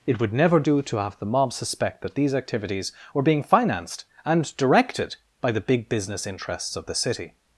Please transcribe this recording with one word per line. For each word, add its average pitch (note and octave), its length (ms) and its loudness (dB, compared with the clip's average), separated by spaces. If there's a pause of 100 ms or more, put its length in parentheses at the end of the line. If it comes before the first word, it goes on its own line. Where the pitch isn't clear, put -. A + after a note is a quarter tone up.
It A#2+ 140 2
would A2 140 0
never E3 260 4
do D3 220 2
to A#2+ 160 -4
have G#2 220 -4
the G#2 60 -10
mob B2+ 280 0
suspect - 480 -4
that F#2+ 140 -8
these C#3 180 2
activities G2+ 580 -4 (220)
were C#3+ 100 0
being D3 200 4
financed C#3+ 600 0 (200)
and D#3+ 320 0
directed C#3 600 2 (240)
by B2 100 0
the G#2+ 100 0
big A#2+ 280 0
business G2+ 360 -4
interests - 520 -8
of D#2+ 80 -8
the E2 100 -8
city. G2+ 380 -4 (240)